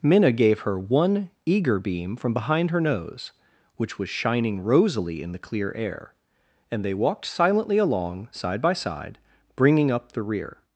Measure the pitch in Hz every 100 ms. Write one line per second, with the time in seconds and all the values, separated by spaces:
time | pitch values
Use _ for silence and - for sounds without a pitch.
0 | 147 196 165 117 113 107 - 95 95 135
1 | 180 202 185 _ - 202 160 101 98 87
2 | 87 120 123 117 113 156 170 175 156 107
3 | 80 - - _ _ _ _ - 113 -
4 | 95 - 120 120 113 98 95 139 214 123
5 | 87 82 82 90 - 110 98 - 110 -
6 | - _ _ _ _ _ _ 113 98 95
7 | 123 208 - - 175 208 214 208 190 101
8 | 87 92 110 - 90 101 160 185 - 76
9 | - - _ _ _ - 135 151 143 120
10 | _ - 104 104 73 - _